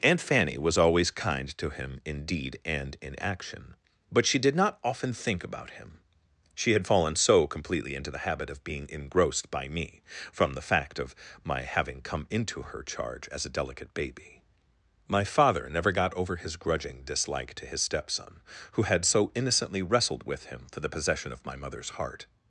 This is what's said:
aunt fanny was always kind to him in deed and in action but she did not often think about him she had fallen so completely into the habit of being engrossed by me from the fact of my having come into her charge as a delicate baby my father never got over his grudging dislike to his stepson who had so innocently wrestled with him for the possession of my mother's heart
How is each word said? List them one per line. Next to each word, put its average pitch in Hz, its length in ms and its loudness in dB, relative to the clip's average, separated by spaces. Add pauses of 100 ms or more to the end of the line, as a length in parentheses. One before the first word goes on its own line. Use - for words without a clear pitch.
aunt 170 160 6
fanny 85 380 2
was 82 220 4
always 85 320 8
kind 69 480 -4
to 76 100 -2
him 67 360 -8
in 73 200 -6
deed 71 400 -4
and 69 380 -4
in 69 160 -10
action - 560 -8 (360)
but 120 140 4
she - 140 4
did 139 160 6
not 190 280 2
often 120 300 -2
think 101 300 -2
about - 280 -10
him - 280 -18 (540)
she - 180 2
had 104 160 4
fallen 82 280 6
so 90 320 8
completely 73 480 -4
into 69 160 -8
the 67 120 -8
habit 78 260 -4
of 71 140 -12
being 73 260 -8
engrossed 76 600 0
by 67 180 -6
me 78 340 -6 (300)
from 76 220 2
the 64 80 -8
fact - 380 0
of 67 160 -8 (280)
my 67 180 -2
having 65 400 -4
come 76 280 -6
into 104 340 -4
her - 200 -12
charge 62 460 -8
as 71 160 -6
a 67 100 -10
delicate 64 380 -6
baby - 480 -8 (680)
my 101 160 2
father 101 460 4
never 82 220 2
got 92 220 2
over 90 220 -2
his 82 220 -10
grudging 73 460 -2
dislike 67 520 -4
to - 100 -10
his - 160 -4
stepson - 600 -4 (320)
who 110 100 2
had 90 220 2
so - 280 4
innocently 120 480 0
wrestled 90 440 2
with 71 220 -6
him 62 240 -12
for 71 100 -10
the - 80 -2
possession 78 420 -2
of - 140 -14
my 67 100 -8
mother's 67 360 -10
heart - 340 -8 (240)